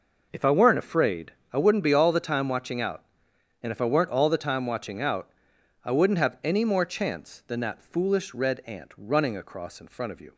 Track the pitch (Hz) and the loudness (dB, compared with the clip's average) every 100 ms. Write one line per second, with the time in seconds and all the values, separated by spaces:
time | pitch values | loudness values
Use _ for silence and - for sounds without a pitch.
0 | _ _ _ - 135 147 240 - - 165 | _ _ _ -2 2 6 6 4 0 2
1 | 123 87 80 _ _ 135 185 214 156 143 | 2 0 -8 _ _ 2 4 4 4 6
2 | 165 147 - 143 139 127 - 120 110 80 | 4 2 0 -2 0 -4 -4 -4 -4 -6
3 | _ _ _ _ _ _ 117 110 120 147 | _ _ _ _ _ _ -8 -2 2 2
4 | 180 127 151 151 151 131 123 110 - 101 | 2 2 2 2 -2 -2 -2 -6 -6 -6
5 | 139 98 - _ _ _ _ _ - 131 | -2 -4 -6 _ _ _ _ _ -2 2
6 | 196 185 139 - 156 202 226 190 175 - | 2 2 0 0 -2 0 0 0 -2 -4
7 | 185 85 - - _ 120 117 - - 165 | -4 -4 -12 -20 _ -4 -4 -8 -6 -2
8 | 190 196 - 120 131 123 - 98 71 - | 0 0 -2 -4 -2 -2 -8 -14 -14 -18
9 | 104 147 143 101 - 95 87 - 78 - | -2 0 0 -4 -10 -12 -12 -14 -20 -10
10 | 117 85 73 | -8 -8 -16